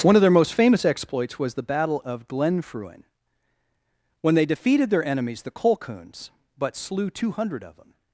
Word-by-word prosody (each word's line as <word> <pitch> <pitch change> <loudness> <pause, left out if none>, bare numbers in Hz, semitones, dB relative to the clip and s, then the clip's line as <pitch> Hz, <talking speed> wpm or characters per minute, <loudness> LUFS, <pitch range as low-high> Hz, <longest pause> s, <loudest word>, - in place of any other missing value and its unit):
One 190 +5 +8
of 215 - +8
their 190 - +7
most 170 -3 +5
famous 230 -3 +5
exploits 125 -4 -2
was 130 -5 -4
the 135 - -6
battle 150 +3 -2
of 120 -2 -10
Glenfruin, 135 - -4 1.2
when 160 0 +3
they 160 -1 +4
defeated 260 - +2
their 195 -6 +2
enemies, 125 -6 -4
the - - -11
Colquhouns, 125 - -3 0.3
but - - -4
slew 195 0 -5
two 230 +2 -4
hundred 215 +2 -6
of - - -19
them. - - -31
155 Hz, 175 wpm, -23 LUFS, 130-200 Hz, 1.2 s, One